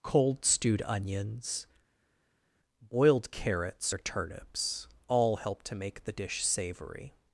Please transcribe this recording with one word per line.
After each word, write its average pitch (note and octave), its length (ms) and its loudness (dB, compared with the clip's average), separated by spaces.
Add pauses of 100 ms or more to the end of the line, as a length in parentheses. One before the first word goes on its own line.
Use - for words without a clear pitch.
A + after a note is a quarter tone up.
Cold C3+ 420 4
stewed A2 400 4
onions, G2+ 800 -4 (1120)
boiled B2 520 4
carrots F#2 640 -2
or G#2 40 -4
turnips, - 920 -6 (180)
all A#2 300 4
help - 260 -6
to - 120 -8
make G2 280 -8
the G#2 100 -6
dish - 320 -4
savory. - 680 -6 (200)